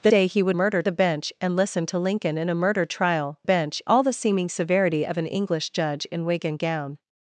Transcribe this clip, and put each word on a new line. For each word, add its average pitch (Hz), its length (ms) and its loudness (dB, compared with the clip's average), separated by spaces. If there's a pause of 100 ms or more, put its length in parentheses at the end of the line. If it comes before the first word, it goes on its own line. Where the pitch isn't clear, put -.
The 214 80 6
day 196 160 6
he 196 160 0
would 180 140 2
murder 185 360 0
the 185 60 2
bench 165 500 0
and 180 120 0
listen 180 340 0
to 185 100 -4
Lincoln 180 400 -2
in 165 100 -2
a 175 60 0
murder 180 320 0
trial, 156 560 -2
bench 170 440 0
all 254 180 4
the 262 100 0
seeming 196 340 0
severity 175 580 0
of 170 120 -4
an 160 100 -2
English 185 440 -4
judge 151 420 -2
in 165 120 -4
wig 170 200 -2
and 156 120 -2
gown. 147 400 -4 (260)